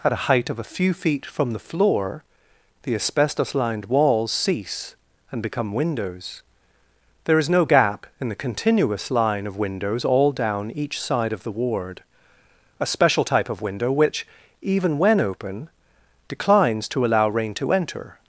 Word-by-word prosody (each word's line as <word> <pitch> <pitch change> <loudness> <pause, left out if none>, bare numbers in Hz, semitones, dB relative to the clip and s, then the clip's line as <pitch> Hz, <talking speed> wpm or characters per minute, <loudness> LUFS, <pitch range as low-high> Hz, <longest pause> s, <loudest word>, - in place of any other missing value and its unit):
At - - +3
a - - -4
height 130 -3 +3
of - - -4
a 115 - -6
few 185 +9 -1
feet 160 -6 -2
from 135 -6 -2
the 110 - -6
floor, 165 - 0 0.6
the - - -2
asbestos 145 0 0
lined 115 -6 -2
walls 120 -3 +3
cease - - -2 0.4
and 115 - -6
become 110 -1 -4
windows. 105 - -4 0.8
There 160 -1 +5
is 160 +1 +1
no 175 -1 +5
gap 130 -10 +4 0.2
in 125 - -3
the 105 - -8
continuous 135 - 0
line 110 -4 +1
of 100 -1 -8
windows 100 +3 -3
all 140 +3 +4
down 110 -4 -3
each 150 0 -5
side 115 -2 -1
of 95 - -9
the 115 - -6
ward 110 -5 -4 0.8
a - - +1
special - - +3
type - - +1
of - - -5
window 120 +7 -3
which, 150 - +2 0.4
even 185 -6 0
when 205 +5 +5
open, 100 - -5 0.6
declines 180 - +3
to 130 - -1
allow 110 -2 +4
rain 110 -1 -2
to 185 - -1
enter. 185 -5 -3
120 Hz, 165 wpm, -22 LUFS, 105-150 Hz, 0.8 s, There